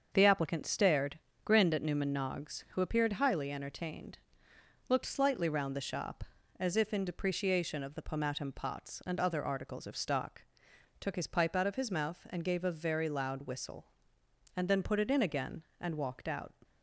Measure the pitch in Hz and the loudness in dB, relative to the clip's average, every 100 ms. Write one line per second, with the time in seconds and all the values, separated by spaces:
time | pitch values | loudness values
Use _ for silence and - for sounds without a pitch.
0 | _ - 202 196 165 165 - - 202 147 | _ 4 6 6 2 -2 -4 4 4 4
1 | 143 - _ _ - 220 180 156 151 147 | 0 -6 _ _ 4 6 6 4 2 0
2 | 143 139 135 139 147 - - - 180 226 | 0 0 -2 -4 -8 -12 -6 -2 0 2
3 | 226 196 277 175 139 143 139 - 165 156 | 2 2 2 2 -2 -4 -6 -6 -8 -8
4 | - - _ _ _ - - _ _ 254 | -12 -16 _ _ _ -20 -20 _ _ 0
5 | - - 277 262 170 147 139 135 - 139 | 0 0 2 2 0 0 -2 -4 -4 -6
6 | - - - - _ - 185 190 214 202 | -6 -8 -12 -14 _ -2 0 2 0 0
7 | 185 - 190 180 190 185 170 147 139 151 | -2 -2 -2 0 2 2 0 -4 -4 -6
8 | - 151 151 143 139 - 131 - - - | -4 -2 -2 -2 -6 -4 -6 -6 -10 -10
9 | - 180 175 160 135 135 135 131 - - | -4 0 0 0 -2 -4 -6 -8 -8 -8
10 | - 139 - - - _ - - _ _ | 0 0 -2 -12 -20 _ -20 -20 _ _
11 | - 185 160 - 165 185 190 226 240 175 | -4 -4 -2 2 2 2 2 0 -2 0
12 | 151 175 - 180 170 175 180 160 160 156 | -2 -4 -6 -4 0 0 -2 -2 -2 0
13 | 160 147 135 135 143 123 - - - _ | 0 0 -2 -4 -6 -6 -8 -12 -16 _
14 | _ _ _ _ - - 180 196 - 208 | _ _ _ _ -8 -4 2 2 2 0
15 | 214 277 185 139 131 - - _ 170 151 | 2 2 2 0 -4 -8 -12 _ -6 -2
16 | 135 127 - 143 - _ - _ | -4 -4 -6 -6 -8 _ -20 _